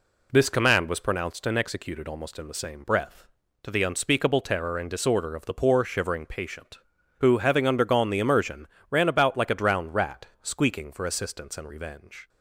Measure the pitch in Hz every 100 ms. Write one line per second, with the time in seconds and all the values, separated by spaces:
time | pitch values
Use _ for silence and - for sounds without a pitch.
0 | _ _ _ 131 131 131 123 107 82 87
1 | - 92 87 - - 113 113 98 - 78
2 | 78 78 78 - 76 - 82 73 - 107
3 | 73 - - _ _ _ - 104 92 87
4 | - 139 143 135 - 92 85 85 87 90
5 | 131 110 82 80 - - 131 127 120 -
6 | 87 85 78 - 87 - - - _ _
7 | _ _ 131 120 123 143 131 127 113 123
8 | 107 101 117 131 - 73 - _ _ 143
9 | 175 147 139 123 117 110 104 95 80 98
10 | 85 - - _ - - 139 - 73 -
11 | 90 - - - 71 - 78 76 80 71
12 | - - - _